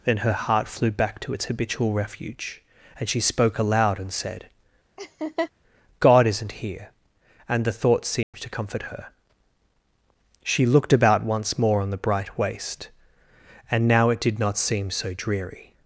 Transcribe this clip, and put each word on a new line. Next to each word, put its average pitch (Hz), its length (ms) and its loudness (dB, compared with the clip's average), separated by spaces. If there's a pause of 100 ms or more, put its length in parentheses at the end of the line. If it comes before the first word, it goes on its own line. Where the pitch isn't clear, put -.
Then 117 140 2
her 110 160 0
heart 110 340 0
flew - 240 -2
back - 300 -2
to 123 120 -8
its - 140 -6
habitual 117 480 -2
refuge, - 680 -8 (360)
and 110 100 -4
she 120 120 -2
spoke - 380 0
aloud 107 400 2
and 95 140 -10
said, 98 340 -10 (1500)
"God 123 260 8
isn't 107 280 -2
here!" 101 360 -12 (580)
and 117 180 0
the 113 60 0
thought - 340 2
seemed - 320 -6
to - 120 -12
comfort - 340 -8
her. - 240 -12 (1400)
She - 220 2
looked 139 280 6
about 113 300 6
once 110 340 -4
more 107 240 2
on 98 100 -2
the 98 60 -4
bright 98 400 -2
waste, - 520 -6 (800)
and 117 180 2
now 117 220 6
it 113 100 0
did 110 200 -2
not 104 180 -2
seem 98 320 -4
so 92 240 -6
dreary. 95 600 -6 (120)